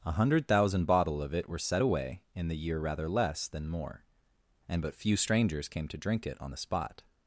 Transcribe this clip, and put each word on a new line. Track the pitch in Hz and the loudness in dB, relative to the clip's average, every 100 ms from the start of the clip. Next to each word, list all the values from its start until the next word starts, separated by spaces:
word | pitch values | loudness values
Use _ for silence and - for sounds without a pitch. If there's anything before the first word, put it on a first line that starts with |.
A | 87 | -2
hundred | 80 120 160 139 | 0 4 2 4
thousand | 104 104 95 | 4 4 2
bottle | 85 90 82 73 | 4 4 4 0
of | 71 | -2
it | 85 - | -2 -2
were | 82 | -6
set | - 90 | -2 2
away | 131 80 65 - _ | 2 2 -2 -10 _
in | 95 85 | -6 -4
the | 80 | -2
year | 82 80 | -2 -2
rather | 78 76 80 | -2 -2 -2
less | 107 92 76 - | 0 0 -2 -8
than | 78 78 | -6 -4
more. | 82 69 - _ _ _ _ _ _ - | -4 -6 -10 _ _ _ _ _ _ -4
And | 85 | -2
but | 76 | -2
few | - 107 101 | -2 0 2
strangers | - 110 107 76 - | 4 4 2 0 -4
came | 82 76 | -6 -6
to | 73 | -6
drink | 95 110 | -2 -2
it | - 64 | -4 -8
on | 69 | -10
the | 64 | -10
spot.... | - 90 76 - _ _ | -4 -4 -4 -10 _ _